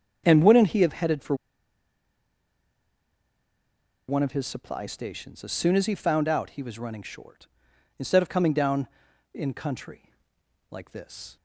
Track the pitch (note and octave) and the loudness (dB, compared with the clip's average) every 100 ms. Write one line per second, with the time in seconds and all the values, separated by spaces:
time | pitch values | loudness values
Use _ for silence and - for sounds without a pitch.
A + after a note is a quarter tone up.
0 | _ _ F3 D#3 F3+ A#3+ G3+ G#3+ E3+ - | _ _ 6 8 8 8 6 4 0 0
1 | E3 D#3 - C#3 _ _ _ _ _ _ | -4 -4 -2 -6 _ _ _ _ _ _
2 | _ _ _ _ _ _ _ _ _ _ | _ _ _ _ _ _ _ _ _ _
3 | _ _ _ _ _ _ _ _ _ _ | _ _ _ _ _ _ _ _ _ _
4 | - C#3 C#3 C#3+ B2+ - - C2 G#2 - | -4 -2 0 -2 -6 -12 -10 -10 -10 -10
5 | A2+ - - F2+ G#2+ - F3 F#3+ G3 G3+ | -10 -10 -16 -16 -10 -2 2 2 0 -2
6 | E3+ D#3 D3+ D3 F#2+ - B2+ A2 A#2 G#2+ | 0 0 0 -2 -4 -10 -10 -10 -10 -10
7 | - - - _ - _ _ _ _ - | -12 -16 -20 _ -20 _ _ _ _ -12
8 | C3+ F#3 F3+ F#3 E3+ D3 C#3 C#3 C3+ _ | 2 2 2 0 2 2 0 -2 -4 _
9 | _ _ _ - C#3+ - D3+ B2+ - - | _ _ _ -8 -6 -6 -8 -8 -12 -20
10 | _ _ _ _ _ _ _ F#2+ - G#2+ | _ _ _ _ _ _ _ -16 -14 -16
11 | F2 - - - | -14 -18 -18 -20